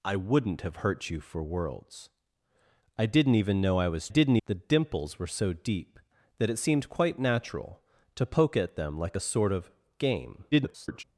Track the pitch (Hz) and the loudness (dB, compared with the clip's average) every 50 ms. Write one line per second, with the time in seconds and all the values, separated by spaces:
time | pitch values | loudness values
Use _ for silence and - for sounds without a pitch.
0 | - 95 98 95 92 104 131 147 120 104 82 - - 90 78 - - 101 95 - | -4 -2 -4 -2 0 2 2 2 2 0 -6 -4 -6 -8 -8 -2 -2 -2 -2 -2
1 | - - 85 78 - - - 82 78 76 85 90 85 76 62 50 - _ - - | -6 -8 -8 -8 -8 -8 -8 -8 -6 -4 -4 -4 -4 -4 -6 -10 -14 _ -20 -20
2 | - - _ _ _ _ _ _ _ _ _ _ _ _ _ _ _ _ _ - | -20 -20 _ _ _ _ _ _ _ _ _ _ _ _ _ _ _ _ _ -2
3 | 113 110 113 156 147 135 120 110 98 104 98 98 98 95 92 92 90 87 82 82 | -2 4 4 4 6 6 6 4 4 4 2 2 4 4 4 2 2 0 0 -4
4 | - - - 151 156 135 123 110 _ - 104 87 - _ 151 156 160 - - 82 | -6 0 2 4 4 6 4 2 _ 0 -6 -6 0 _ 2 2 2 0 -4 -6
5 | 73 78 - - 92 85 - - 110 95 87 80 _ - 104 87 78 _ _ - | -6 -6 -8 -8 -8 -8 -4 -2 -2 -2 -2 -4 _ -4 -4 -4 -4 _ _ -20
6 | _ _ _ _ _ _ _ _ 117 107 113 - - 160 151 143 131 - - - | _ _ _ _ _ _ _ _ -2 -2 -2 -2 0 2 2 0 0 -4 -2 0
7 | 170 170 - - 131 127 120 117 - - - 71 - - 90 _ _ _ _ _ | 0 0 0 -2 0 0 0 0 -2 -4 -10 -10 -10 -10 -16 _ _ _ _ _
8 | _ _ _ - 127 - - 160 160 143 - 117 90 85 _ - 78 73 73 78 | _ _ _ -4 -4 0 4 2 2 4 4 0 -2 0 _ -6 -6 -4 -4 -4
9 | 85 85 - 95 - - - 117 107 101 95 92 87 - _ _ _ _ _ _ | -6 -4 -4 -6 -6 -2 0 2 2 2 0 -2 -4 -8 _ _ _ _ _ _
10 | 139 135 117 78 62 - - - - _ 147 147 131 - - - - - - - | -2 0 0 -2 -4 -10 -16 -20 -4 _ 2 2 2 0 -8 -10 -12 -12 -12 -12
11 | - _ _ | -18 _ _